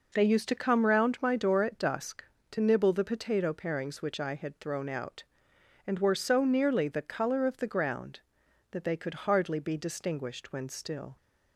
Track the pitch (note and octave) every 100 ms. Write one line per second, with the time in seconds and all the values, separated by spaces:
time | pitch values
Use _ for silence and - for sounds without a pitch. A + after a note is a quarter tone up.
0 | _ G#3 G#3+ A3 - B3 - A#3 A3 G#3+
1 | A#3 A#3+ B3+ B3 F#3+ F#3+ A3 - D#3+ C3
2 | - - - _ _ - A3 A3 G3 F#3
3 | F#3+ A3+ - G#3 F3 D#3 E3+ D3 C#3 -
4 | D3+ - C#3 C#3+ D3 - D3+ C#3+ C#3 C3
5 | - - - _ _ _ _ _ - F#3+
6 | G3 F#3+ - B3+ C4+ B3+ C#4+ A#3+ D3 D3+
7 | - - A3+ C4 C4 B3+ A#3 F#3+ D3 B2
8 | C3 C3+ _ _ _ _ _ F3+ E3+ E3
9 | E3+ D#3 - G3+ F3 D#3 D3 D#3 E3+ -
10 | F#3 D3+ B2+ - - C#3 C3 - - D3
11 | B2+ C3+ _ _ _